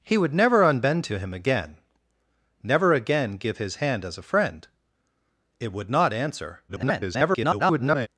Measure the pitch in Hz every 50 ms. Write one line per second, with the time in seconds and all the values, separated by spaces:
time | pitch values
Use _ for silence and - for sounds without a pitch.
0 | _ - 214 220 175 151 143 175 220 247 240 214 190 160 143 123 113 135 160 170
1 | - - 107 95 98 95 90 92 87 131 131 110 80 78 78 _ _ _ _ _
2 | _ _ _ _ _ _ _ _ _ _ _ _ - 104 135 160 190 180 160 131
3 | 110 143 147 151 135 104 98 95 - 113 104 - 107 95 - - 143 143 127 101
4 | 90 90 82 - - - - 202 202 127 85 78 - _ _ _ _ _ _ _
5 | _ _ _ _ _ _ _ _ _ _ _ _ 120 113 92 104 98 92 123 156
6 | 180 143 104 113 135 160 - - 85 76 87 - _ _ - 92 - 131 - -
7 | 104 92 87 117 147 170 190 123 113 151 185 208 - 185 165 139 120 139 156 143
8 | 117 - _